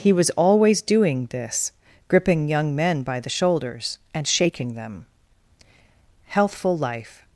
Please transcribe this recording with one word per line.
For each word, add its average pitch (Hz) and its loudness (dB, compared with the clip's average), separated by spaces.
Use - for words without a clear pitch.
He 202 6
was 175 4
always 214 4
doing 156 0
this, - -6
gripping 175 2
young 151 -2
men 156 -2
by 127 -6
the 123 -10
shoulders 131 -4
and 151 -4
shaking 135 -2
them 110 -14
healthful 196 0
life. 120 -8